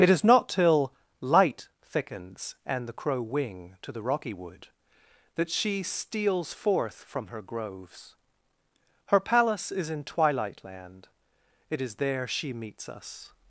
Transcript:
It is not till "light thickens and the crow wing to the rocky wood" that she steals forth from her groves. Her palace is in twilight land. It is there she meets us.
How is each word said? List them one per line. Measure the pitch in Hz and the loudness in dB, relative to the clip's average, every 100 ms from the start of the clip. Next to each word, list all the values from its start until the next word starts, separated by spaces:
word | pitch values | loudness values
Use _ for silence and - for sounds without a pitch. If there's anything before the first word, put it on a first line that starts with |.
It | 180 | 6
is | 175 | 6
not | 214 247 - | 8 8 6
till | - 175 156 135 _ _ _ | 4 6 6 2 _ _ _
"light | 127 165 175 - - _ _ | 4 6 6 0 -18 _ _
thickens | 156 - 104 90 95 - - | -4 -4 -10 -12 -14 -14 -12
and | - 131 117 | -6 -4 -4
the | |
crow | - 147 131 | -4 -2 -2
wing | 113 139 123 92 87 95 | -2 -2 -2 -6 -14 -14
to | - | -12
the | 113 | -6
rocky | 110 143 - | -2 -2 -4
wood" | 92 87 85 - _ _ _ _ _ _ | -8 -10 -14 -20 _ _ _ _ _ _
that | - 170 | -4 -2
she | - 214 196 | 0 -2 -2
steals | 180 - - 220 208 185 165 | -4 -8 -6 0 0 0 -4
forth | - 214 185 113 - - | -4 0 2 0 -6 -8
from | 139 101 | -8 -6
her | 113 | -12
groves. | 98 117 107 95 92 - - _ _ _ _ _ _ _ _ _ - | -8 -6 -6 -10 -14 -18 -20 _ _ _ _ _ _ _ _ _ 2
Her | 196 | 2
palace | 190 240 233 208 - | 4 2 2 -2 -6
is | 190 156 | -6 -4
in | 156 | -6
twilight | 139 - 156 135 104 - | -6 2 2 2 -4 -8
land. | 98 92 92 95 - _ _ _ _ _ _ | -14 -14 -14 -18 -20 _ _ _ _ _ _
It | 135 | -6
is | 127 - | -4 -2
there | 139 135 | -2 -2
she | 127 - 147 | -4 -6 -6
meets | 120 110 - - | -8 -10 -10 -14
us. | 120 - - - _ _ | -12 -14 -18 -20 _ _